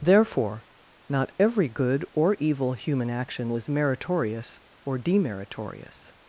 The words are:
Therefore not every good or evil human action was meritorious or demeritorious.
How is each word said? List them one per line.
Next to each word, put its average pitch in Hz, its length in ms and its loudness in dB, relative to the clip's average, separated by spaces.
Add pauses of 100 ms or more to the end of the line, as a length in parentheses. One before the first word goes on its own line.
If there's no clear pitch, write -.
Therefore 147 640 4 (420)
not 135 300 0
every 214 300 4
good 131 460 0
or 165 240 2
evil 135 360 0
human 123 360 -2
action 120 400 -4
was 117 180 -4
meritorious 139 920 -2 (240)
or 131 140 -4
demeritorious. 110 1160 -4 (160)